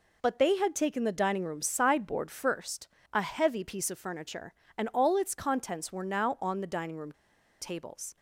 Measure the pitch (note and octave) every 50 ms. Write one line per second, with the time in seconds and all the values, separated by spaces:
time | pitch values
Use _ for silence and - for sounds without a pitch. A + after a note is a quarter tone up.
0 | _ _ _ _ - A#3+ A#3 - C4+ E4 G4+ F#4 G4+ F#4+ D4+ - D4+ D4+ - B3+
1 | A#3 A3 F#3+ F3+ G3 G3 G3+ G3 F3+ D#3+ D3+ D3+ D#3 - - - B3+ C4+ D4 D4
2 | G#3 - D3 D3+ D#3+ D#3 - - - C4 - - - - - - - _ _ _
3 | _ _ - G#3+ F#3 - - - D#4+ D#4+ A#3+ G#3 F#3 - - G3 F3 - F#3 -
4 | - F#3+ F3 D3+ D#3 - - - - - _ _ _ _ - - - - - B3
5 | C4 D4+ F#4 G4 G4 - - - - C#4+ C4+ C4 - - F3+ D#3+ D#3 - - F#3
6 | F#3 F#3+ G3 G3 G#3+ A#3+ C4+ - F#3+ F#3 F#3+ G3 F#3+ F3 F#3+ E3+ E3 E3 D#3+ D#3
7 | D3+ D3+ - _ _ _ _ _ _ _ _ _ - - F3 E3 - - - -
8 | - - - _